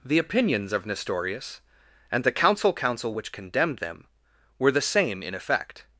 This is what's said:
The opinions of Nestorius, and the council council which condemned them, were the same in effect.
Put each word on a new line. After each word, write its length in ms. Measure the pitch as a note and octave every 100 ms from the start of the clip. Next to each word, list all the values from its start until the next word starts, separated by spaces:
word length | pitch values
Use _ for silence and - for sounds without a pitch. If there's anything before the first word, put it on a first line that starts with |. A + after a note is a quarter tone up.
The 140 | B2+ D#3
opinions 560 | E3 A3 A3+ A2 G2
of 160 | G#2 G2+
Nestorius, 720 | G2+ - F2+ F2+ G#2+ - - _ _ _ _ _
and 140 | A#2+
the 80 | B2
council 420 | - F3+ G#3 G#3
council 420 | - B2 A#2 A#2
which 180 | A2 -
condemned 480 | - F#2 B2+ E3 A#2
them, 300 | E2+ E2+ - _ _ _ _ _
were 120 | C3
the 100 | C3+
same 420 | - G#3 D#3+ F#2+
in 100 | F2
effect. 520 | F#2+ - C3 - - -